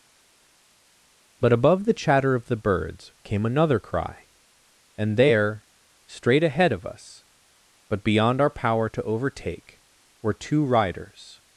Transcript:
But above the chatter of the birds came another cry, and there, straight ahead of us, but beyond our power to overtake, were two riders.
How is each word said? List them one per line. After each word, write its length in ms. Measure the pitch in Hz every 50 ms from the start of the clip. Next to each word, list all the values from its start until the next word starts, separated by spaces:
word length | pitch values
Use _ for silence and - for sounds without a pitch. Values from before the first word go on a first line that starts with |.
| _ _ _ _ _ _ _ _ _ _ _ _ _ _ _ _ _ _ _ _ _ _ _ _ _ _ _ _
But 120 | 123 120 120
above 320 | 117 123 147 180 190 202
the 80 | 233 214
chatter 420 | - - 160 143 135 131 135 131
of 120 | 123 -
the 100 | - 123
birds 560 | 110 - 107 95 85 85 82 85 - - - _ _ _
came 220 | - 107 101 107
another 340 | 113 123 147 165 156 135 98
cry, 480 | - - - 85 82 - - - - _ _ _ _ _ _ _ _ _ _ _ _ _ _
and 180 | - 107 107 107
there, 500 | 107 127 147 117 107 104 104 107 107 _ _ _ _ _ _ _ _ _
straight 380 | _ - - - 120 123 151 170
ahead 300 | 160 123 156 185 165 113
of 120 | 90 -
us, 380 | - - - - - - - _ _ _ _ _ _ _ _ _ _ _ _ _
but 160 | _ 110 98 _
beyond 380 | 110 104 107 110 117 127 131
our 80 | 143 143
power 400 | - - - 117 113 113 110 110
to 120 | - 120 -
overtake, 760 | 104 110 113 131 135 - - - - - - _ - - _ _ _ _ _ _ _ _ _
were 140 | - 107 101
two 320 | _ - - 151 151 151
riders. 760 | 131 123 113 104 90 80 87 87 - _ - - - - - _ _ _